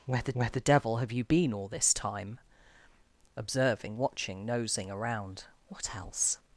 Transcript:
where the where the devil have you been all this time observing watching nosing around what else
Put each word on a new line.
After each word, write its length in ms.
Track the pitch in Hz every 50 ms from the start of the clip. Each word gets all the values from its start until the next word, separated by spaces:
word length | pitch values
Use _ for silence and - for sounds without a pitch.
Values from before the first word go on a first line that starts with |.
| _
where 160 | - 127 120
the 120 | - -
where 160 | 123 123 120 113
the 120 | - 131
devil 380 | - - 143 139 - 117 113 117
have 140 | 127 110
you 120 | 117 123 117
been 280 | - 151 175 180 135
all 160 | 107 101 98 98
this 240 | - - - -
time 460 | - - - 104 104 101 95 101 117 - - _ - - - - - - - - - _ _ _ _ _ _ _ _
observing 600 | - 110 - - 131 131 131 110 - - 98 107
watching 480 | 117 131 - - - - - 95 95 101
nosing 460 | 113 120 120 117 107 - 117 95 95
around 540 | 98 98 110 117 117 107 101 92 92 - - - - _ _ _
what 260 | 196 - - - -
else 440 | 92 87 - - - - - - - _ _ _